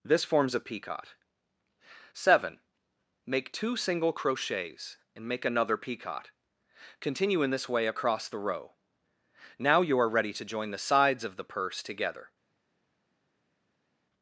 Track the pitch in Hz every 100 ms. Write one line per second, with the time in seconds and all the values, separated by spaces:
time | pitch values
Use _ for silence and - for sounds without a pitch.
0 | 110 160 - 151 135 123 - 110 - 80
1 | - - _ _ _ _ _ _ - -
2 | - - - 160 92 - _ _ _ _
3 | _ _ - 135 131 - 220 240 - 175
4 | 160 160 139 131 - 104 85 64 - -
5 | _ - 113 127 127 120 107 110 - 117
6 | 90 73 - _ _ _ _ _ - -
7 | 151 131 196 180 139 131 - 120 113 -
8 | 123 110 - 110 101 85 - _ _ _
9 | _ _ _ _ - - 131 160 175 131
10 | 117 113 107 - 104 110 107 98 - 139
11 | 139 127 110 95 90 104 92 - - 101
12 | 95 - - _ _ _ _ _ _ _
13 | _ _ _ _ _ _ _ _ _ _
14 | _ _